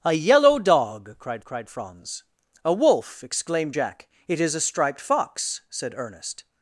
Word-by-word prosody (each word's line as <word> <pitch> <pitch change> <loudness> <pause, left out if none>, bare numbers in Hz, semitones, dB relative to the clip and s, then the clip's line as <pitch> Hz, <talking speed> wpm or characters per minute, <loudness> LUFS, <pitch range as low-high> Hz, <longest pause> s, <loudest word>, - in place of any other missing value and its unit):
"A 165 - +1
yellow 285 - +6
dog!" 110 - +1
cried 115 -4 -10
cried 120 -4 -11
Franz. 90 -2 -12 0.4
"A 165 - +3
wolf!" 305 - +2
exclaimed 160 -4 -3
Jack. 150 - -5 0.2
"It 170 -2 -2
is 165 -1 0
a 160 - -4
striped 140 -1 -1
fox," 280 +1 -2
said - - -8
Ernest. - - -10
160 Hz, 155 wpm, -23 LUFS, 115-175 Hz, 0.4 s, yellow